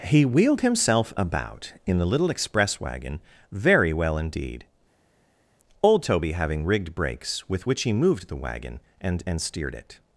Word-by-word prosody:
He 150 Hz, -1 st, +5 dB
wheeled 185 Hz, -, +4 dB
himself 220 Hz, -, +3 dB
about 95 Hz, -4 st, -5 dB
in 90 Hz, -1 st, +1 dB
the 85 Hz, -, +1 dB
little 155 Hz, -, +1 dB
express 100 Hz, -9 st, 0 dB
wagon 65 Hz, +6 st, -9 dB, 0.3 s
very 90 Hz, -4 st, +4 dB
well 80 Hz, -1 st, -1 dB
indeed, 70 Hz, -6 st, -7 dB, 1.2 s
old 210 Hz, +1 st, +6 dB
Toby 85 Hz, -2 st, 0 dB
having 80 Hz, -2 st, -3 dB
rigged 95 Hz, -4 st, -1 dB
brakes 75 Hz, -4 st, -5 dB
with 95 Hz, +3 st, -5 dB
which 130 Hz, +1 st, 0 dB
he 115 Hz, -5 st, 0 dB
moved 160 Hz, -, +1 dB
the 80 Hz, -, -9 dB
wagon 60 Hz, -2 st, -10 dB, 0.2 s
and 90 Hz, -2 st, -4 dB
and 85 Hz, -3 st, -4 dB
steered -, -, -5 dB
it. -, -, -17 dB
90 Hz, 160 wpm, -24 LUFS, 80-125 Hz, 1.2 s, old